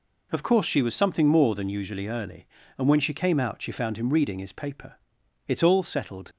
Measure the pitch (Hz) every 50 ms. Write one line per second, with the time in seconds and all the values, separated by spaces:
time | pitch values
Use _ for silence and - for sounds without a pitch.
0 | _ _ _ _ _ _ - 147 - - 240 220 165 - - 147 123 117 - -
1 | 202 196 147 - 156 147 156 165 147 117 104 101 98 98 101 101 98 90 104 98
2 | 98 104 117 120 104 90 87 80 - _ _ _ - _ _ - 131 139 151 151
3 | - - 143 - 185 185 170 143 131 110 - - - - 113 - 123 113 107 104
4 | 113 127 143 160 147 - 95 95 95 95 - - - 143 139 - - - - _
5 | _ _ _ _ _ _ _ _ _ - 131 - 165 170 185 190 180 - - 143
6 | 113 - 104 95 95 - _